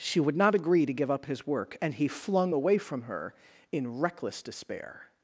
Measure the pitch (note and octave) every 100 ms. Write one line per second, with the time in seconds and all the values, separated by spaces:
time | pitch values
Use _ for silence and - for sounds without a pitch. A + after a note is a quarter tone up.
0 | - F3+ D3 D3+ G3+ G3+ D#3+ F3+ C#3+ C3
1 | C3+ C#3 - C3 - C3+ F#2+ - D#3+ B2+
2 | C#3+ - - F#3+ F#3 D3+ D#3 G3+ - C3+
3 | A#2 F2+ F2 _ - - _ D#3+ B2 A#2+
4 | E3+ E3+ A2 - - - - F#2 - -
5 | - _